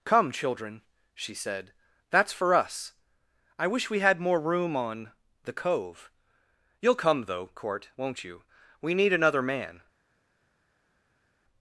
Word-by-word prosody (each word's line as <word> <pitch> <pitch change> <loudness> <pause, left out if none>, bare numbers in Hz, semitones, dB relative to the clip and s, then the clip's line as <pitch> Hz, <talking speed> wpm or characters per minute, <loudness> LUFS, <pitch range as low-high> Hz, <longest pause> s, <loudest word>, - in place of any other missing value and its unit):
"Come, 225 - +5
children," 110 -3 -5 0.3
she - - -8
said, 95 -1 -7 0.4
"that's - - +5
for - - +2
us. - - 0 0.7
I 170 - +1
wish 225 +3 -1
we 210 -2 0
had 195 -2 +5
more 175 0 +2
room 170 0 -1
on 115 -2 -5 0.3
The - - -9
Cove. 85 -1 -4 0.7
You'll 245 +4 +5
come, 155 - +2
though, 90 -2 -7
Cort, 90 - -8
won't 130 -4 -6
you? 85 -1 -15 0.4
We 160 +4 0
need 200 +1 +4
another 155 -6 +5
man." 125 -10 -5
140 Hz, 135 wpm, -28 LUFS, 110-175 Hz, 0.7 s, Come